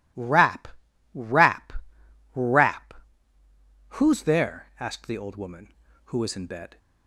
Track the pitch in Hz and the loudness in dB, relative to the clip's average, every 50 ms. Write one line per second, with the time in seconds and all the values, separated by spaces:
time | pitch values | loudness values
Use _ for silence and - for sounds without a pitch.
0 | _ _ _ 127 117 120 143 165 170 120 - - - - - - _ _ _ _ | _ _ _ -12 -6 2 4 4 4 4 2 -10 -20 -20 -20 -20 _ _ _ _
1 | _ _ _ 143 117 110 123 156 170 131 95 - _ - - - - - _ _ | _ _ _ -14 -8 0 4 6 6 6 4 -2 _ -12 -12 -12 -12 -12 _ _
2 | - - - _ _ _ _ 131 127 120 123 143 143 110 - - - _ - - | -20 -20 -20 _ _ _ _ -4 -2 2 4 4 4 4 0 -6 -18 _ -20 -20
3 | - _ _ _ _ _ _ _ _ _ _ _ _ _ _ _ _ _ - - | -20 _ _ _ _ _ _ _ _ _ _ _ _ _ _ _ _ _ -4 0
4 | 277 311 285 - - 160 151 170 143 - 80 85 - _ _ _ 127 110 - - | 2 2 2 2 0 0 0 0 0 -2 -6 -14 -20 _ _ _ -10 -10 -10 -12
5 | - - 117 101 101 101 98 101 98 90 87 85 104 _ _ _ _ _ _ _ | -10 -10 -8 -8 -8 -10 -10 -10 -12 -12 -12 -18 -20 _ _ _ _ _ _ _
6 | _ - - 120 113 104 - 98 90 87 92 85 85 - - _ _ _ _ _ | _ -8 -4 -4 -4 -4 -6 -10 -10 -10 -12 -14 -14 -18 -20 _ _ _ _ _
7 | _ | _